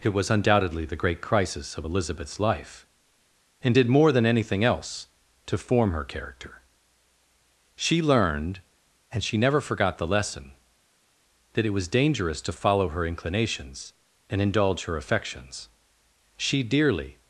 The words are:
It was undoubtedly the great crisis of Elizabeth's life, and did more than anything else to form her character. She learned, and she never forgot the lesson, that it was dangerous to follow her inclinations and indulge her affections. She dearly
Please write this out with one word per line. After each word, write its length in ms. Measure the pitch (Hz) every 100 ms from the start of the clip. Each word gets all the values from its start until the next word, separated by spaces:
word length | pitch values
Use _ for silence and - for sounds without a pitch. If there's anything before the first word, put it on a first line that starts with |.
It 100 | 117
was 180 | 98 92
undoubtedly 540 | 110 98 104 95 80
the 100 | 78
great 260 | 80 90 85
crisis 560 | - 110 92 73 71 -
of 80 |
Elizabeth's 560 | 80 95 87 80 82 -
life, 480 | 104 82 - - _ _ _ _ _ _ _ _
and 140 | 127
did 160 | 117 117
more 240 | 139 156
than 140 | 127 113
anything 360 | 117 104 98
else 440 | 120 82 - - - _ _ _ -
to 100 | 110
form 360 | - 123 107
her 120 | 78
character. 580 | 73 - - - - - _ _ _ _ _ _ _ _ _ _ _
She 280 | - - 165
learned, 580 | 156 131 90 73 80 98 _ _ _ _ _
and 120 | 104
she 160 | - 107
never 220 | 127 147
forgot 360 | - 107 95 -
the 100 | 82
lesson, 460 | 101 101 - 69 - _ _ _ _ _ _ _ _ _
that 120 | -
it 80 | 107
was 140 | 101 87
dangerous 540 | 123 147 131 85 76
to 120 | -
follow 360 | 87 107 101 92
her 180 | 76 85
inclinations 880 | 85 85 98 113 - 71 67 - _ _ _ _
and 120 | 98
indulge 440 | 101 104 98 87
her 120 | - 80
affections. 720 | - 110 - - 65 - - _ _ _ _ _ _ -
She 260 | - 139
dearly 540 | 113 139 151 90 67 -